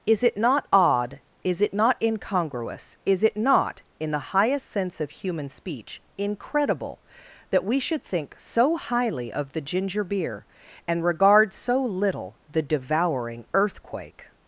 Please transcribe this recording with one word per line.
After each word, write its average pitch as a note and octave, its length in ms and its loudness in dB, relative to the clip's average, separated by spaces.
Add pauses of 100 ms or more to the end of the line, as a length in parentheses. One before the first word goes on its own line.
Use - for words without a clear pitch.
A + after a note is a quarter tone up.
Is A3+ 160 4
it A#3+ 120 2
not B3 380 2
odd, C#3 480 4 (220)
is F3+ 180 0
it - 140 0
not A3 260 2
incongruous, D#3+ 1040 -4
is G3 180 2
it G#3+ 140 2
not, G#3+ 460 2 (160)
in D#3 100 -4
the D3 240 -4
highest A#3 320 2
sense F#3 340 -4
of D3 120 -4
human E3 360 -6
speech, - 540 -10 (160)
incredible, G3+ 880 -4 (480)
that - 120 2
we A#3 160 0
should - 240 -2
think D#3 360 -6
so D4 380 2
highly G#3 540 -2
of C#3+ 220 -6
the D#3+ 80 -4
ginger F#3+ 420 -2
beer, E3+ 440 -4 (400)
and E3+ 160 -2
regard G3 500 4
so C4 320 0
little F3+ 540 -2 (100)
the D#3+ 140 0
devouring C3+ 880 -2
earthquake? A2 760 -4 (160)